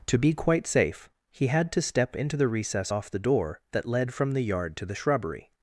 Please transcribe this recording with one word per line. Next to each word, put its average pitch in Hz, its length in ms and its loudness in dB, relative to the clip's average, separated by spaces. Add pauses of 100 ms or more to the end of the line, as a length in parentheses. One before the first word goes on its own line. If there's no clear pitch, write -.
To 127 100 2
be 147 160 4
quite 165 340 0
safe - 420 0 (220)
he - 160 -2
had 160 240 0
to 180 100 0
step - 340 0
into 147 200 -4
the 143 120 2
recess 107 440 -2
off 104 220 -4
the 98 80 -4
door 101 420 0 (100)
that - 160 -2
led 123 260 0
from 139 180 0
the 135 100 0
yard 90 360 -2
to - 80 -8
the 95 100 -6
shrubbery. 98 560 -4 (120)